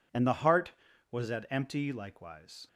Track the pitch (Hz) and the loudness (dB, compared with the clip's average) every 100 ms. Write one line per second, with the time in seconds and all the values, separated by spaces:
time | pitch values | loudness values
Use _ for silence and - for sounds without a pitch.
0 | _ 120 123 120 151 170 180 _ _ _ | _ 0 2 4 4 4 2 _ _ _
1 | _ 120 117 113 110 135 135 147 143 123 | _ -6 -4 -4 -2 -4 -2 -4 -4 -6
2 | 101 - 85 78 80 - - | -10 -14 -16 -16 -18 -20 -20